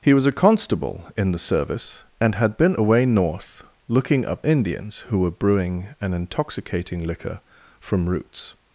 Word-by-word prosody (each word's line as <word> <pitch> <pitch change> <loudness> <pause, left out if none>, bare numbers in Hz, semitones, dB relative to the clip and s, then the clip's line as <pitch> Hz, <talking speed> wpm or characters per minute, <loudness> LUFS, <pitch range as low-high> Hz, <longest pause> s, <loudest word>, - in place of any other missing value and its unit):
He 140 -1 +7
was 135 0 +4
a 140 - +5
constable 195 - +2
in 100 -4 0
the 85 - -2
Service 85 - -1
and 115 -1 +3
had 110 +1 0
been 175 +4 +4
away 110 +3 +4
North 95 -10 -1 0.3
looking 130 +1 +2
up - - -5
Indians 110 - 0
who 100 - +1
were 90 -1 +2
brewing 90 0 0
an 95 -3 -3
intoxicating 90 -1 -4
liquor 85 0 -7 0.4
from 90 -3 -2
roots. 90 - -3
100 Hz, 160 wpm, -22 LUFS, 90-125 Hz, 0.4 s, He